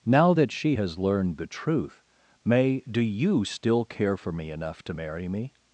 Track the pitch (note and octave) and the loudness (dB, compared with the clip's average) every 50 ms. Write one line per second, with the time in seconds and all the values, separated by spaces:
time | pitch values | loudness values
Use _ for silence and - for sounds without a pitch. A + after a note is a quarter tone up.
0 | _ A2+ B2+ C#3+ E3 F3+ F3+ E3 D3 A2 - - - D#3 C#3+ G#2+ G2+ F2+ D#2+ F2+ | _ 4 4 6 6 6 6 4 4 2 0 -2 -2 0 0 0 0 -2 -2 0
1 | F#2 F#2+ G2+ G2 F#2+ F2+ D#2+ C#2 D#2+ - - - - D#3 E3 C3 E2 - - _ | 2 2 2 2 0 -2 -2 -4 -8 -10 -10 -6 -4 -2 0 0 -2 -4 -10 _
2 | _ _ _ _ _ _ _ _ _ G#2+ A#2+ B2+ C3 C3+ C3 C3 - B2+ A2 A#2+ | _ _ _ _ _ _ _ _ _ 2 4 4 4 2 0 -2 -6 -4 -2 0
3 | A#2 A2 G2+ G2+ D3 G#3 G3+ C3 G2+ - - - - A#2 A#2 A#2+ A#2 _ - - | 0 0 0 -2 0 0 2 0 0 -2 -6 -4 0 2 2 2 0 _ -4 -2
4 | G#2+ G2 G2 F#2 - F#2+ E2 E2 D#2 D#2 D2+ D#2 D#2+ D#2+ E2 - - - F2 D#2 | 0 0 0 -2 -4 -6 -6 -6 -6 -8 -8 -8 -8 -8 -8 -10 -10 -10 -8 -8
5 | D#2+ D#2 D#2 F2 F2+ F2+ F#2+ G#2 A#2 C3+ _ _ _ _ | -8 -8 -8 -6 -6 -6 -4 -6 -6 -8 _ _ _ _